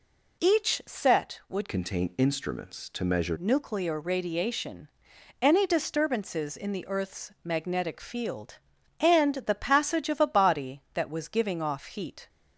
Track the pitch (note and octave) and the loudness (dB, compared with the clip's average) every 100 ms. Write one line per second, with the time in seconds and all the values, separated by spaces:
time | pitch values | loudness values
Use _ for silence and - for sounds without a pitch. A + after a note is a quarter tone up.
0 | _ _ _ _ F4 G#4+ - - - - | _ _ _ _ 4 4 2 -4 -8 0
1 | C4+ G3 - - _ G3 G3+ F#2+ F2 F2+ | 4 4 2 -16 _ -6 -2 -4 -2 -2
2 | F2+ - C3 C#3 - B1 - - - - | -2 2 0 0 -6 -6 -10 -14 -14 -4
3 | F#2 F2+ E2+ E2 G3 C#4+ - G3+ F3 D#3 | 0 0 0 -2 0 0 0 -4 -2 -4
4 | E3 F#3 F3 E3 G#3 A3+ C#3 F2+ - _ | -2 -4 -2 -4 -4 -4 -8 -12 -18 _
5 | _ - - _ C4+ F4+ G4 D#4+ - D4+ | _ -20 -20 _ 4 4 4 2 2 0
6 | D4+ A#3+ F#3+ E3+ D3 - G3+ G3 - G3 | 0 0 -2 -4 -4 -6 -6 -6 -4 -4
7 | F#3+ - - _ E3+ E3 F3+ F3+ F3 - | -4 -10 -16 _ -4 -4 0 -2 -2 -6
8 | - A#3+ A3+ A#2 G#2 - _ _ _ _ | -8 -4 -4 -6 -10 -20 _ _ _ _
9 | E4 E4+ C#4+ C4+ G#3 G3+ - C#4 D4 E4 | 4 6 4 0 -2 -2 2 2 2 -2
10 | C#4+ D4+ D4+ G3+ F#3+ D3+ C3 C#3 _ - | -2 2 4 6 4 2 -4 -12 _ -6
11 | D3 D#3+ D3 A3 G#3 E3+ D#3 C#3 - - | -4 -6 -2 -2 -2 -2 -2 -4 -8 -10
12 | E3 - - _ _ | -10 -10 -20 _ _